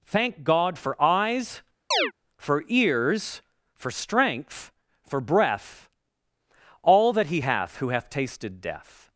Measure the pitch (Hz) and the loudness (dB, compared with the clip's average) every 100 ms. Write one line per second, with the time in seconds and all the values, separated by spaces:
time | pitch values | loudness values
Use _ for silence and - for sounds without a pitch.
0 | _ 202 247 185 143 160 180 170 - - | _ -2 -2 -4 0 2 2 -2 -6 2
1 | 151 185 214 247 240 - _ _ _ - | 4 4 2 -2 -6 -14 _ _ _ -4
2 | - _ _ _ - 147 - 247 220 123 | -4 _ _ _ -2 -2 2 2 2 2
3 | 123 208 - - _ _ _ _ 127 - | 2 0 -4 -16 _ _ _ _ -8 -8
4 | - 226 262 123 156 - - _ _ _ | -2 2 2 -2 -10 -18 -20 _ _ _
5 | _ 139 110 185 170 104 - - _ _ | _ -6 2 2 2 -2 -8 -20 _ _
6 | _ _ _ _ _ _ _ _ 165 190 | _ _ _ _ _ _ _ _ 4 6
7 | 226 220 151 170 131 113 90 - 131 123 | 4 0 -2 -2 -2 -2 -4 -6 -4 -4
8 | - 139 131 - 110 92 90 78 - - | -4 -6 -6 -8 -12 -8 -10 -10 -16 -20
9 | _ | _